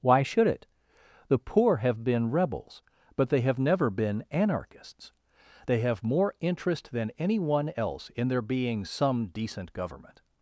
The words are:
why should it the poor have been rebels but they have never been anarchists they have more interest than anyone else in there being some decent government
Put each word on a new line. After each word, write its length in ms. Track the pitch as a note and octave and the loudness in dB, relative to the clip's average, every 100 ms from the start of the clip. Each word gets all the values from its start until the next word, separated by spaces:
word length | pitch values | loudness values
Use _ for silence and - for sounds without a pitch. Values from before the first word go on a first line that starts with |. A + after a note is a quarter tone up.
why 220 | B2 C3 | 6 4
should 240 | C#3 - G#3+ | 4 2 2
it 200 | - - _ _ _ - - _ | 0 -10 _ _ _ -20 -20 _
the 120 | C3 | 0
poor 380 | - G#3 A#3+ C#3 | 2 2 4 2
have 260 | B2 A2+ | 0 -2
been 280 | A#2 A#2+ A2+ | 0 0 0
rebels 500 | D3+ F3 D#2+ - - _ _ _ | 0 -2 -4 -12 -20 _ _ _
but 140 | - C3 | -2 2
they 120 | C#3 | 2
have 180 | B2 B2+ | 2 2
never 300 | C3+ F#3 C3 | 0 2 0
been 360 | G2 G#2+ G#2 - | 0 -2 -2 -4
anarchists 840 | D3+ G#3+ B2 - - - - - _ _ _ - - - | 0 0 0 -6 -20 -20 -20 -20 _ _ _ -20 -12 -2
they 140 | A#2+ | 0
have 220 | A#2+ A2 | 0 -2
more 320 | A2 D3 G3+ - | 0 0 0 -2
interest 500 | E3 F3+ F3+ E3+ - | -4 -2 -2 -4 -6
than 200 | A#2+ A2 - | -6 -6 -4
anyone 540 | F3 A3 D#3+ D3 D3+ A#2 | -2 0 0 0 0 -4
else 340 | G#2 C#2 - - | -4 -6 -10 -4
in 120 | B2+ | 0
there 140 | B2+ | 0
being 440 | A2 B2+ B2 A2+ F#2+ | -2 -2 0 -2 -6
some 420 | - C#3 B2 G#2 | -2 0 0 -4
decent 460 | A2 A2 - F2+ | -6 -6 -8 -12
government 480 | - F2+ C#2 - _ _ _ | -8 -8 -10 -20 _ _ _